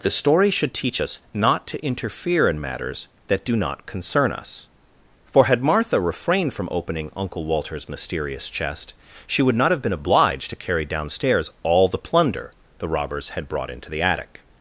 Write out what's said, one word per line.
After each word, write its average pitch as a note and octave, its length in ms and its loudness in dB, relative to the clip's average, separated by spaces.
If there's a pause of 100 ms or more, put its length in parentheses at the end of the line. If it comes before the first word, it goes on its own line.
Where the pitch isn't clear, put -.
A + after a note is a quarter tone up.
The - 80 -2
story E3+ 400 4
should - 240 -2
teach - 300 -4
us - 200 -2 (140)
not A#2 340 2
to - 160 -6
interfere C3+ 640 0
in D#2 120 0
matters C2 480 -6 (180)
that G2 180 0
do A#2 120 0
not D#2+ 320 -4
concern A2 440 0
us. - 360 -10 (580)
For C3 200 6
had B2 180 2
Martha D#3 380 2
refrained D#3+ 520 0
from F2+ 180 -4
opening D#2+ 460 -4
Uncle F2+ 280 -4
Walter's D#2 440 -2
mysterious D2 600 -6
chest - 460 -6 (320)
she - 160 0
would B2+ 120 4
not C3+ 160 4
have D#3 100 0
been A2+ 120 0
obliged E2+ 580 2
to - 60 -8
carry E2 280 -2
downstairs D#2+ 680 0 (120)
all F#2 260 6
the F#2 100 -2
plunder C#3+ 540 0 (260)
the F2 100 -4
robbers D2 420 -4
had C#2+ 180 -6
brought C2 220 -4
into B1+ 180 -12
the D#2 140 -2
attic. - 400 -2 (180)